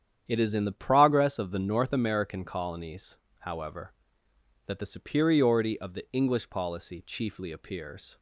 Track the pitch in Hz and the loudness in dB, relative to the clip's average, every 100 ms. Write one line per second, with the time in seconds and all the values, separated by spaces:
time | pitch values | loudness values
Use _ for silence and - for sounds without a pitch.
0 | _ _ - 117 113 107 101 - - 135 | _ _ -4 0 2 2 -2 -4 4 8
1 | 147 143 143 - 95 95 98 110 127 135 | 8 6 2 0 -4 -2 0 0 0 0
2 | 113 107 101 95 92 92 87 85 82 82 | 0 0 -2 -6 -6 -4 -4 -6 -10 -12
3 | - - _ _ 87 82 78 80 - _ | -14 -18 _ _ -8 -6 -6 -10 -14 _
4 | _ _ _ _ _ _ - 98 104 - | _ _ _ _ _ _ -10 -8 -8 -10
5 | - 147 160 156 123 117 110 110 95 90 | -2 2 4 6 6 4 0 -4 -8 -10
6 | - 131 135 120 - 98 87 85 - - | -6 0 2 0 -2 -4 -4 -6 -10 -14
7 | - - 110 - 90 78 - 92 76 67 | -12 -6 -6 -6 -10 -10 -10 -10 -10 -12
8 | - - | -16 -16